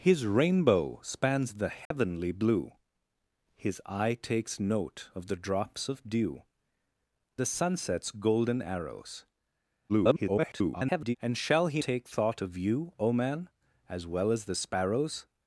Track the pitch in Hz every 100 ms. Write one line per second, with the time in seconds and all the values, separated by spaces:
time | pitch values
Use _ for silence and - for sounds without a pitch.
0 | 175 175 110 104 165 185 147 95 71 60
1 | - - 131 139 127 104 95 - - 143
2 | 101 85 87 90 110 104 64 _ _ _
3 | _ _ _ _ _ _ 107 90 - 98
4 | 113 120 - 113 113 - 101 110 85 -
5 | - 92 92 92 95 95 107 - - 135
6 | 110 113 98 65 _ _ _ _ _ _
7 | _ _ _ - 123 - 175 180 - 87
8 | - 104 107 110 117 123 85 92 78 50
9 | - - _ _ _ _ _ _ _ 104
10 | 101 - 98 98 160 - 101 - 131 175
11 | 117 120 120 123 - 151 175 147 - 123
12 | - - 110 113 95 90 95 120 170 -
13 | 110 120 127 151 175 _ _ _ _ 90
14 | 85 87 101 113 104 90 - 92 95 117
15 | 156 - - _